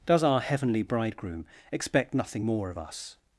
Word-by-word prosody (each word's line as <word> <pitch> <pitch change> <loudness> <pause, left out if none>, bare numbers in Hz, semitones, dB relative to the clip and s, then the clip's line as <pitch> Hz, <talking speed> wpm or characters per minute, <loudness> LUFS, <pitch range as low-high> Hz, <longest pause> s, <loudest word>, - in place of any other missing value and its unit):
Does 170 -1 +6
our 135 -4 +6
heavenly 125 -4 +1
Bridegroom 105 -8 -3 0.3
expect - - +1
nothing 105 - -1
more 110 -4 0
of 90 -1 -9
us? 80 -2 -9
110 Hz, 160 wpm, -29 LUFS, 95-130 Hz, 0.3 s, Does